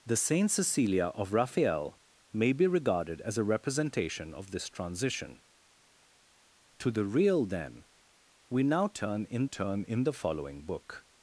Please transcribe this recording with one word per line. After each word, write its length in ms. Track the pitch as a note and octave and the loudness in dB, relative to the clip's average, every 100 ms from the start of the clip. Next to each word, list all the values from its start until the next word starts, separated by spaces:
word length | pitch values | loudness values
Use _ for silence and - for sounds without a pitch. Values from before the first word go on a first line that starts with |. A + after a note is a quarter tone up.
The 140 | - A2+ | 2 0
Saint 320 | - D#3+ G#3 | 4 2 2
Cecilia 640 | - F#3 - G#2+ F#2+ F2 | 2 2 2 4 4 2
of 180 | - F#2+ | -2 2
Raphael 680 | G#2 B2+ - B2+ D#2 D2 - _ _ _ | 2 2 2 2 2 -4 -10 _ _ _
may 200 | G#2+ A#2 | 0 2
be 120 | C3+ | 4
regarded 560 | F#3 F3 B2 F2+ D#2+ E2 | 2 4 2 0 -2 -6
as 160 | - G#2+ | -4 0
a 60 | |
representation 880 | G#2 G#2+ - C3+ D3+ B2 E2 - D#2+ | 2 2 0 -2 0 -2 -2 -4 -8
of 160 | D#2 F#2+ | -10 -8
this 180 | F#2+ - | -8 -8
transition. 760 | - F2+ F2+ B2+ - B1+ B1 _ _ _ _ _ _ _ _ _ _ _ _ _ _ | -8 -6 -2 -4 -4 -10 -14 _ _ _ _ _ _ _ _ _ _ _ _ _ _
To 100 | B2+ | -2
the 160 | A2 | 0
real, 400 | G2+ B2 G3+ F3+ | 0 2 4 4
then, 380 | G#2 F2+ C#2 A#1 - _ _ _ _ _ _ | 0 -2 -6 -12 -20 _ _ _ _ _ _
we 140 | B2 | 0
now 240 | C#3 D#3+ G3+ | 2 2 0
turn 400 | - G#2 G#2 G#2+ | -2 -4 -2 -2
in 160 | A#2 | -2
turn 420 | C3+ - G2 G2 F#2 | -4 -2 -2 -2 -2
in 160 | A2+ | 0
the 100 | C3+ | 0
following 500 | C3+ F2 D#2 C#2 C#2+ | 0 -2 -2 -6 -10
book. 440 | D2+ E2+ - - _ _ | -8 -8 -8 -18 _ _